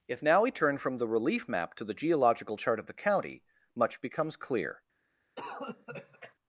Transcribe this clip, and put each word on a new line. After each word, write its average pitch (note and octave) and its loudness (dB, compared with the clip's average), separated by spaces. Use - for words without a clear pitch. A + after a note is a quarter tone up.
If B2+ -6
now D#3+ 6
we B3+ 2
turn C#3+ 2
from C3 -2
the A#2 0
relief A#2 2
map F2 -2
to A#2 -8
the G#2 -4
geological A#2 2
chart A2+ 0
of G2+ -14
the - -16
county, C#3+ -2
much - 0
becomes D#3 -4
clear. F2 -4